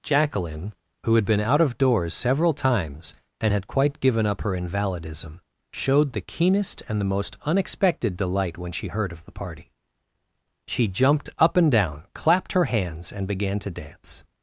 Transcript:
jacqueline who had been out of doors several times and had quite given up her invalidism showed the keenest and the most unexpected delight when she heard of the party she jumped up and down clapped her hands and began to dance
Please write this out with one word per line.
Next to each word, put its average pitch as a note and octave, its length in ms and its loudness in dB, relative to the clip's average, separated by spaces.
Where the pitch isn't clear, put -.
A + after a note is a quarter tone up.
jacqueline G2+ 680 0
who A2+ 100 4
had A2 100 4
been G#2 140 2
out A#2+ 220 2
of C3+ 160 0
doors G#2 360 2
several D3 400 0
times E2+ 600 -2
and G#2+ 140 2
had G2+ 160 0
quite C#3+ 340 0
given A2+ 240 2
up G#2 160 0
her G2 140 0
invalidism F2 880 -4
showed C#3+ 400 2
the G2+ 80 -4
keenest - 680 0
and G#2+ 120 0
the G2+ 40 2
most G2 400 -2
unexpected E3 720 0
delight F#2 400 0
when F2 140 -6
she F2+ 180 -6
heard F#2+ 240 -2
of D#2+ 120 -12
the - 60 -16
party E2+ 400 -10
she A#2 200 0
jumped C3 420 2
up C#3 180 4
and E3+ 140 6
down D#2+ 320 0
clapped - 400 0
her F3+ 120 4
hands F2+ 460 -2
and G2 160 -4
began G2 320 -2
to G2 120 -4
dance - 520 -8